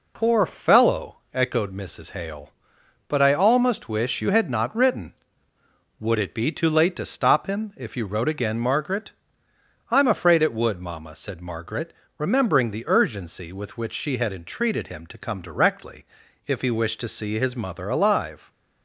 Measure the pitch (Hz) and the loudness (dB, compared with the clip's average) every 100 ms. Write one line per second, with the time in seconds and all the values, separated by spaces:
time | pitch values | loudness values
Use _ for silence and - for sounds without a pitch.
0 | _ - 226 233 180 - - 214 226 87 | _ -2 2 2 2 0 6 6 6 2
1 | 76 - _ 131 127 120 101 95 92 - | -4 -16 _ -2 0 0 -2 -6 -8 -10
2 | 80 98 82 76 73 _ _ _ _ _ | -10 -8 -8 -10 -14 _ _ _ _ _
3 | _ 147 139 143 202 247 247 226 - 107 | _ 2 4 4 4 4 2 -2 -2 -2
4 | 127 - 214 208 175 117 113 220 254 127 | 0 0 2 2 2 0 0 2 0 0
5 | 80 _ _ _ _ _ _ _ _ _ | -10 _ _ _ _ _ _ _ _ _
6 | 110 110 95 - 123 - 165 156 175 180 | 0 0 0 -2 -4 0 2 4 2 0
7 | 104 - 127 147 - 202 214 - 120 127 | -8 0 4 4 2 -6 -6 -8 -8 -4
8 | 101 104 131 147 113 113 120 143 147 202 | -2 0 -2 0 -2 0 0 0 0 -6
9 | - _ _ _ _ _ _ _ _ 254 | -6 _ _ _ _ _ _ _ _ 2
10 | 277 - 175 165 151 113 117 92 90 85 | 4 4 4 6 4 2 0 0 -6 -8
11 | 80 82 - 87 87 82 85 113 170 _ | -10 -10 -10 -8 -8 -8 -6 -6 -6 _
12 | _ _ 156 262 240 147 117 104 113 202 | _ _ 0 2 4 4 2 -2 0 2
13 | 190 104 85 - 85 95 101 - 113 - | 2 -2 -8 -8 -8 -8 -8 -4 -6 -4
14 | 151 120 117 95 82 - 233 147 - 82 | -4 -2 -2 -4 -12 -4 -2 -2 -6 -10
15 | 82 - - 101 85 82 170 - - - | -12 -10 -6 -6 -8 0 0 0 -18 -18
16 | _ _ _ _ - 131 127 113 113 - | _ _ _ _ -6 -2 0 0 0 -2
17 | 117 - 107 107 127 123 92 90 95 135 | -6 -4 -4 -2 -2 -2 -6 -6 -4 0
18 | 208 180 80 78 - _ _ _ | 2 0 -2 -12 -20 _ _ _